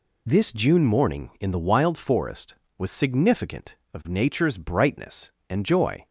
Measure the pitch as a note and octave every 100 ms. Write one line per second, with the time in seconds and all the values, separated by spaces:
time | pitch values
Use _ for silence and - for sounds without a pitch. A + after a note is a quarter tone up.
0 | _ _ - E3+ A3 G#2+ B2 F3 C#3 G#2+
1 | A#2+ C#2+ C#2 _ F#2+ F2+ E2+ A2+ E3 D#3+
2 | - A#2 B1+ - - - _ _ F#2 -
3 | C#3 B2+ G3 A#3+ - C2+ - - _ -
4 | E2+ F#2 C#3 - E3 F#2+ D#2 F2 C#3 -
5 | - - - _ _ F#2 G2 F3+ G2+ G1+
6 | -